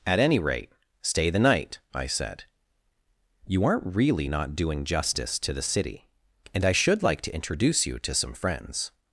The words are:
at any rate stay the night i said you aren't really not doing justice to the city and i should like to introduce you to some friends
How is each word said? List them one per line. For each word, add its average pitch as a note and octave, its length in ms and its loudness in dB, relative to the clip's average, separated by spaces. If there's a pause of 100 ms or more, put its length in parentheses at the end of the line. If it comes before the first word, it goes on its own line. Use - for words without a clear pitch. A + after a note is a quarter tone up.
at F#2 140 4
any C#3 200 4
rate C2+ 320 -2 (300)
stay - 280 0
the F2+ 100 2
night A#2 400 2 (140)
i C2 140 -4
said - 380 -6 (1000)
you F#2 200 2
aren't C3 300 0
really G2 340 2
not D2 280 -2
doing D#2 300 -2
justice - 560 -2
to - 120 -4
the C2+ 100 -4
city - 460 -4 (440)
and F#2 120 0
i F#2+ 80 6
should G3+ 300 2
like D#2 200 2
to - 120 -8
introduce E2 520 0
you B1 120 -6
to - 160 -6
some - 180 -2
friends - 580 -4 (220)